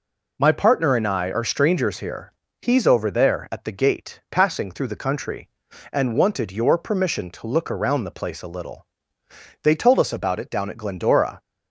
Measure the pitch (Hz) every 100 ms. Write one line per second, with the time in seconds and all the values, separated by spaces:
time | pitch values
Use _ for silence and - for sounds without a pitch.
0 | _ _ _ _ 143 151 214 247 156 123
1 | 110 98 90 - 117 - 147 175 113 -
2 | 92 55 - _ _ _ - 247 170 120
3 | 104 104 131 85 85 95 - 95 135 -
4 | - - _ 175 190 - 98 - 127 101
5 | 131 143 - 71 - _ _ - - 139
6 | 131 113 196 - 101 98 123 170 - 196
7 | 185 - 90 - 113 139 - 87 107 139
8 | 95 - 90 82 87 90 78 52 _ _
9 | _ _ _ - - _ 151 156 240 240
10 | 147 107 95 92 - 107 101 87 101 92
11 | 110 135 69 92 _ _ _